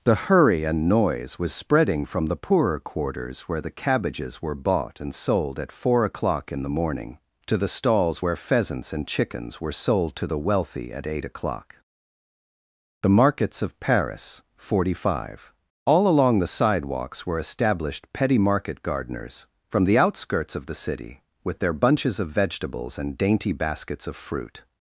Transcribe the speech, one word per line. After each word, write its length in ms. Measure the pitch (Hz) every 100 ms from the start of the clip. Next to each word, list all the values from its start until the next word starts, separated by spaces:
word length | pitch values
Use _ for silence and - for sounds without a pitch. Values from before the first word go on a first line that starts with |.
The 220 | - 110
hurry 380 | - 190 139 82
and 260 | 78 80 82
noise 480 | 110 95 62 64 -
was 160 | 87
spreading 540 | - - 151 135 76 71
from 180 | 92
the 100 | 80
poorer 440 | 78 - 190 113 73
quarters 640 | - 80 69 65 64 64
where 200 | - 82
the 80 | 76
cabbages 720 | - - 131 85 71 65 -
were 140 | 78
bought 440 | 71 82 90 58 -
and 140 | 73
sold 460 | - - 104 73 67
at 120 | 71
four 340 | - 131 120
o'clock 460 | 104 - 104 76 -
in 120 | 71
the 120 | 69
morning, 440 | 76 82 65 55 69 _ _
to 100 | -
the 120 | 104 98
stalls 560 | - 127 110 87 78
where 160 | 87 82
pheasants 560 | - 123 104 65 -
and 160 | 78 71
chickens 520 | - 120 62 58 -
were 120 | 78
sold 420 | - - 104 80
to 140 | - 82
the 100 | 76
wealthy 560 | 80 101 85 - 60
at 140 | 62 78
eight 180 | 76
o'clock. 540 | - - 80 57 - - _ _ _ _ _ _ _ _ _ _ _ _
THE 60 | 98
MARKETS 520 | 101 139 - 101 -
OF 180 | 95 _
PARIS. 640 | - 117 65 52 - - _ _
Forty 540 | - 101 90 87 101
five 420 | 71 53 - - _ _ _
All 240 | - 160 202
along 300 | 151 127 110
the 80 | 85
sidewalks 760 | - 113 95 69 65 62 -
were 140 | - 82
established 720 | 78 - 110 92 78 - _
petty 280 | - 135 123
market 440 | 98 101 - 73
gardeners, 640 | - 69 62 60 58 - - _ _
from 160 | 107
the 120 | 92 113
outskirts 600 | 185 - - 92 76 80
of 80 |
the 100 | 65
city, 460 | 78 - 69 58 65 _ _
with 140 | 92 87
their 140 | 90
bunches 460 | 76 120 147 131 101
of 80 | 85
vegetables 720 | 76 98 - 71 62 60 -
and 180 | 71 65
dainty 360 | 98 107 104
baskets 540 | 71 78 76 - 73 -
of 100 | -
fruit. 480 | - 71 58 - _ _